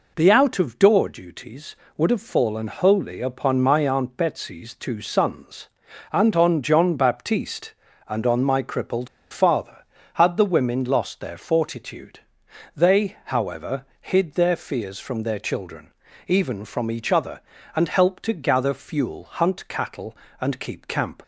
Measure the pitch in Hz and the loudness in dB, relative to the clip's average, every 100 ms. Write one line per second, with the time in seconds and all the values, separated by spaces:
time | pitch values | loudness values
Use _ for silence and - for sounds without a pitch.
0 | _ - 170 226 277 - 147 - 208 208 | _ 2 4 6 4 0 -4 4 6 6
1 | 92 - 90 87 117 127 - - _ - | 2 -6 -16 -16 -16 -16 -18 -20 _ -2
2 | 170 233 - 151 117 110 107 - 185 202 | 0 0 0 0 0 -2 -6 2 4 4
3 | 120 92 127 - 139 131 131 151 143 135 | 0 -6 -6 -2 0 2 4 4 2 0
4 | 131 - 165 - - 82 113 - - 107 | -4 -2 -4 -4 -14 -12 -16 -10 -8 -8
5 | - - 151 76 - - - _ _ - | -2 0 0 -2 -20 -20 -20 _ _ -20
6 | - 165 220 170 170 165 131 156 180 147 | -4 2 2 4 4 2 2 4 4 2
7 | 131 - - 208 - - - _ _ _ | 2 0 -2 -2 -2 -12 -16 _ _ _
8 | - 110 120 120 139 135 131 127 - 120 | -8 -2 0 2 2 0 -2 -8 -4 -6
9 | 127 _ _ - 180 135 - - _ _ | -8 _ _ 2 2 4 -2 -18 _ _
10 | _ - 175 175 208 165 127 123 123 131 | _ 2 2 4 2 2 0 -2 0 -2
11 | - - 87 85 - 165 156 117 - - | -2 -12 -12 -12 -2 -2 -2 -8 -14 -16
12 | 104 - _ _ _ - - - 175 196 | -16 -20 _ _ _ -20 -20 0 4 4
13 | 202 - - 123 95 82 82 127 - _ | 0 -8 -4 -2 -2 -6 -8 -8 -8 _
14 | - 190 170 - 175 170 - 135 98 98 | 0 0 0 0 0 0 -2 -4 -4 -8
15 | - 113 110 107 - 120 90 82 78 _ | -6 -4 -4 -4 -4 -6 -6 -14 -18 _
16 | _ - - 190 143 101 107 - 113 117 | _ -20 -2 0 0 -4 -6 -4 -4 -6
17 | - 175 135 71 _ - - - 165 - | 0 0 0 -14 _ -20 -8 -2 0 2
18 | 185 - - 180 143 131 135 135 - 151 | 2 0 -6 -4 0 2 0 -4 -6 -4
19 | 110 80 87 - 175 185 - - 123 - | -4 -6 -14 0 0 0 -8 -8 -6 -8
20 | 104 - - _ 135 131 - 90 - - | -12 -14 -20 _ -4 -4 -8 -12 -8 -4
21 | 104 - | -4 -6